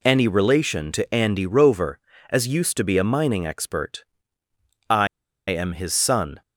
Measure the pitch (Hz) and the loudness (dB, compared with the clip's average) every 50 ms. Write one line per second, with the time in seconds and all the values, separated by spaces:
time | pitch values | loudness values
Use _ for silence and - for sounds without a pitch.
0 | _ 131 131 131 123 110 87 101 98 110 135 151 151 - - 85 76 76 - - | _ 2 2 4 2 2 2 2 4 4 2 2 0 -2 -6 -6 -6 -6 -4 -4
1 | - - - 117 113 107 101 95 95 90 98 135 151 143 113 85 87 71 71 _ | -4 -2 0 0 0 0 0 -2 -2 0 4 6 6 6 4 2 -4 -6 -6 _
2 | _ _ _ - - - - 131 117 123 139 165 175 - - - 107 87 95 92 | _ _ _ -20 -8 -2 -2 -2 -2 0 -2 -2 -2 -2 -2 -2 -2 0 2 2
3 | 92 107 127 147 160 143 110 92 85 78 78 - - - - 80 73 - - - | 2 2 0 0 0 0 0 -2 -4 -6 -6 -8 -8 -6 -4 -6 -6 -6 -10 -20
4 | _ _ _ _ _ _ _ _ _ _ _ _ _ _ _ _ _ _ 113 107 | _ _ _ _ _ _ _ _ _ _ _ _ _ _ _ _ _ _ 2 2
5 | 101 101 _ _ _ _ _ _ _ - 90 82 90 90 85 78 92 80 - - | 2 0 _ _ _ _ _ _ _ -6 -4 -4 -4 -6 -6 -6 -6 -4 -2 -2
6 | - - 131 110 85 73 69 - _ _ _ | 0 0 0 0 -2 -4 -8 -16 _ _ _